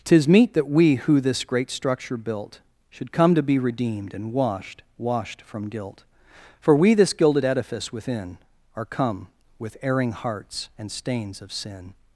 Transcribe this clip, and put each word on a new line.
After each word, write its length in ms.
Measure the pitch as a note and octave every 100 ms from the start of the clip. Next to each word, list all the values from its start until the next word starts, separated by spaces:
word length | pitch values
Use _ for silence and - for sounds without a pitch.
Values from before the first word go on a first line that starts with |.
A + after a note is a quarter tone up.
'Tis 240 | - E3 C#3
meet 260 | G3 A#3+
that 140 | D#3+ C#3
we, 280 | D3 E3+
who 260 | B2+ - C#3+
this 220 | C3 B2
great 280 | - B2 C3
structure 460 | - C#3 B2+ - A#2+
built, 440 | A2 G#2+ G#2+ - _ _ _
Should 220 | - B2+
come 240 | - E3+
to 80 | E3
be 160 | C#3+ C3+
redeemed 560 | B2 A#2 A#2+ G#2 G2
and 180 | G2 G#2+
washed 480 | B2+ B2+ G2 - - _ -
washed 460 | A#2 A#2+ G2+ -
from 260 | - A2 G#2
guilt, 360 | A2 G2 - _ _ _ - - _
For 160 | -
we 200 | D3 G3
this 180 | G#3+ F#3
gilded 320 | - D#3 C#3+
edifice 480 | C3 C3 A2 A2 -
within 460 | A2+ C3 A#2 F2+ E2+ _ _ _
Are 100 | -
come, 420 | A2+ - B2+ F#2+ F#2+ _ _ _
with 180 | A2 -
erring 300 | C3+ C3 B2
hearts 560 | A2 B2 G2+ - - - -
and 120 | G#2
stains 480 | - - B2 G2+ F#2+
of 140 | G2+
sin. 400 | - G#2+ F#2+ F#2 G2 _